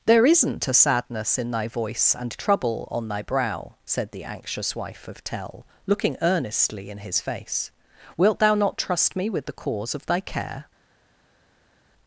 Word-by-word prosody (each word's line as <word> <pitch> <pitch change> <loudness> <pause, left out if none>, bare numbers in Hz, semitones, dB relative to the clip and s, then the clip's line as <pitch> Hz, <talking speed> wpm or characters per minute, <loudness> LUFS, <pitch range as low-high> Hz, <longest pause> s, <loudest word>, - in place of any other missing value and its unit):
"There 230 +1 +8
isn't 325 - +5
a 130 - -1
sadness 120 -3 +5
in 120 -1 -4
thy 110 -2 -2
voice 115 0 +2
and 125 -1 -6
trouble 120 - -1
on 115 -1 -4
thy 105 -1 -4
brow," 115 -7 -3
said - - -2
the - - -11
anxious - - -5
wife - - -10
of - - -13
Tell, - - -9 0.2
looking 200 +1 0
earnestly 110 - +1
in 105 - -10
his 100 -3 -1
face. - - -4 0.5
"Wilt 205 +6 +4
thou 215 0 +5
not 205 -2 0
trust 180 -2 +2
me 190 +3 -2
with 210 - -4
the - - -8
cause 105 +2 -4
of 145 -1 -10
thy 175 - +1
care?" 195 - -7
125 Hz, 170 wpm, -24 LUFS, -, 0.5 s, There